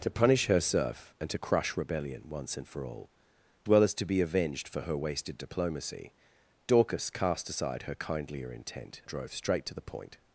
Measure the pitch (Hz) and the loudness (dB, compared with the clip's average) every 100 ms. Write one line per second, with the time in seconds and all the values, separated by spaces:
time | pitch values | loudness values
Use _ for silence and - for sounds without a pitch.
0 | - - 120 131 - 90 - 90 64 - | -4 4 6 6 6 4 4 2 0 -6
1 | - _ 78 85 - 87 - - 76 80 | -16 _ -6 -6 2 2 2 -4 -2 -4
2 | 71 62 57 76 65 - 67 71 65 55 | -4 -10 -8 -8 -6 -8 -8 -8 -8 -10
3 | 50 _ _ _ _ _ - 107 104 - | -16 _ _ _ _ _ 6 8 8 2
4 | 90 95 85 92 80 69 - 71 80 73 | 0 2 4 2 0 -4 -6 -8 -4 -4
5 | 73 73 - 71 - - 87 76 - 50 | -2 -6 -8 -12 -8 -4 -4 -4 -8 -10
6 | - _ _ _ _ _ - 120 113 82 | -16 _ _ _ _ _ 4 6 6 0
7 | - - 92 82 - - 73 64 - 71 | -4 0 0 0 -4 -4 -4 -4 -6 -8
8 | - 78 71 71 64 58 - - 52 - | -4 -4 -4 -8 -8 -10 -12 -12 -14 -16
9 | - 73 62 - - 87 - - - 52 | -10 -10 -8 -8 -2 -2 -2 -12 -10 -12
10 | 50 - _ | -12 -20 _